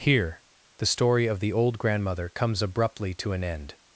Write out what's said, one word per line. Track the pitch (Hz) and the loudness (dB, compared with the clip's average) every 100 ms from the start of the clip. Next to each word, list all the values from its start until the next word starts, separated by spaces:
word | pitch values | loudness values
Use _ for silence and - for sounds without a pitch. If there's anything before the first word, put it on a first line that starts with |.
Here | 147 131 82 - _ _ _ - | 4 2 2 -6 _ _ _ -4
the | 107 | -4
story | - 123 120 113 | 2 2 4 2
of | 101 | 0
the | 104 | 0
old | 101 120 113 | 2 0 2
grandmother | 110 104 98 87 87 | 0 0 0 -2 -6
comes | - 120 101 | -2 -2 0
abruptly | 104 92 113 - 101 | -2 0 -2 -2 -6
to | 90 107 | -4 -4
an | 95 | -2
end. | 90 80 73 - _ | -2 -4 -8 -16 _